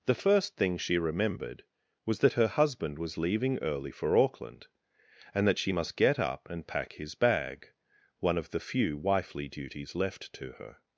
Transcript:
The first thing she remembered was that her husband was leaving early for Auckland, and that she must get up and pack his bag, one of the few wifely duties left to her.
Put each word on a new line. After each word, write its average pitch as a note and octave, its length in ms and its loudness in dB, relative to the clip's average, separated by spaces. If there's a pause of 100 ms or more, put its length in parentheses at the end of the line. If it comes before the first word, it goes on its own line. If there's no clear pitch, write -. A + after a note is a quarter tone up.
The B2+ 100 2
first G3 420 2
thing F2+ 200 2
she F2 200 0
remembered E2 640 -2 (420)
was A2 140 -2
that C3 140 6
her A#2 140 4
husband A2 500 0
was D#2+ 200 -6
leaving A2 420 0
early C#2+ 320 -4
for D#2+ 260 2
Auckland, A#1+ 500 0 (680)
and G2+ 140 4
that F#2+ 120 4
she - 120 -2
must F2 280 -2
get C3+ 220 4
up C#2+ 300 -4
and E2+ 180 -6
pack - 260 -4
his D#2 220 -10
bag, D2+ 580 0 (460)
one F2 180 2
of E2 140 -4
the E2+ 80 -2
few F2+ 380 -2
wifely D#2 520 -2
duties C#2+ 460 -10
left F#2 400 -4
to C2 180 -10
her. - 240 -16 (200)